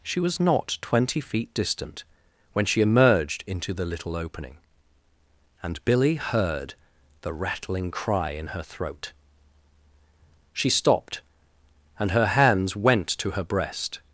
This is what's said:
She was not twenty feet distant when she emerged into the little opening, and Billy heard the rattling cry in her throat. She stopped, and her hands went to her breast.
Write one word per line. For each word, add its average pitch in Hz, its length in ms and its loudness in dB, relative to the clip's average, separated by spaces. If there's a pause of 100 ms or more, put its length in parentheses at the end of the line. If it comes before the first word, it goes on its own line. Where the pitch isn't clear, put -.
She - 160 -4
was 175 200 -2
not 175 420 2
twenty 123 400 2
feet - 320 -6
distant - 520 -4 (480)
when 104 120 0
she 110 160 0
emerged 107 680 4
into 92 260 -6
the 90 120 -4
little 85 300 -6
opening, 80 400 -8 (1040)
and 82 240 -8
Billy 131 300 4
heard 82 580 -2 (480)
the 82 120 -6
rattling 90 580 -4
cry 87 400 -2
in 78 160 -8
her 82 160 -8
throat. - 480 -10 (1400)
She - 160 -2
stopped, - 520 0 (760)
and 101 120 0
her 113 160 4
hands 98 480 4
went 104 320 2 (100)
to 98 140 -4
her 92 120 -4
breast. - 560 -4 (140)